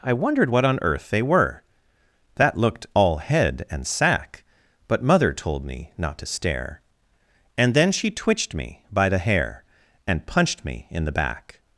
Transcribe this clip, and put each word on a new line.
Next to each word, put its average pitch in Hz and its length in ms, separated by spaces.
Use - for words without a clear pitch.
"I 127 100
wondered 214 360
what 123 180
on 131 160
earth 73 300
they 110 120
were, 131 400
That 147 200
looked 110 380
all 90 220
head 78 540
and 67 160
sack; - 580
But - 160
Mother 139 300
told 69 320
me 65 320
not 76 220
to 69 80
stare, 69 540
And 123 180
then 165 160
she 208 200
twitched - 440
me 64 360
by 98 180
the 95 100
hair, 82 460
And 85 200
punched - 380
me 60 260
in 82 140
the 78 60
back. 69 480